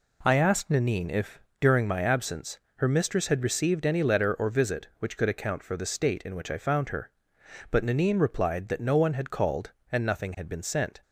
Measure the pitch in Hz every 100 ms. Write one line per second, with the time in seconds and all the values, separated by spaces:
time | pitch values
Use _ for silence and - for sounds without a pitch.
0 | _ _ 127 135 170 196 - 143 120 104
1 | 85 92 104 - _ _ 135 127 107 92
2 | 104 127 - 82 - - _ _ 131 147
3 | - 190 - 139 123 - 160 175 151 170
4 | 143 104 101 - 107 120 117 82 - _
5 | 110 - 107 - 110 92 - 90 90 -
6 | 151 95 - 92 - - - 147 139 78
7 | - _ _ _ - - - 117 117 127
8 | 185 208 147 - 90 87 101 - 117 151
9 | 160 135 - - 92 73 - _ _ 123
10 | 113 101 98 90 85 85 - 160 113 -
11 | _